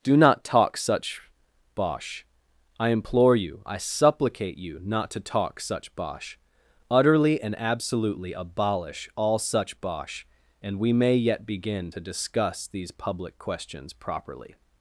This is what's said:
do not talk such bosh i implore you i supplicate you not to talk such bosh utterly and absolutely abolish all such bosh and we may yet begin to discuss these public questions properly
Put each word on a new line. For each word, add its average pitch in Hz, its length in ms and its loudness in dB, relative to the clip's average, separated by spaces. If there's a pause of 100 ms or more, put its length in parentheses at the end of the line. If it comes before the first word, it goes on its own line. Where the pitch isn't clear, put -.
do 135 140 6
not 151 260 8
talk - 340 4
such - 440 -4 (540)
bosh - 500 -6 (540)
i 117 100 0
implore 123 460 4
you 92 300 -4
i 101 120 -8
supplicate 131 800 2
you 80 260 -12
not 104 280 -2
to - 80 -8
talk - 400 -4
such - 360 -10
bosh - 440 -10 (500)
utterly 151 520 6
and 107 180 -4
absolutely 110 760 -2
abolish 90 800 -4
all 110 240 2
such - 420 -2
bosh 80 440 -8 (360)
and 101 180 -6
we 117 140 2
may 123 220 4
yet 113 300 0
begin 98 460 -6
to 90 120 -10
discuss 92 680 -4
these 90 200 -8
public 90 460 -8
questions - 560 -10
properly 73 600 -10 (260)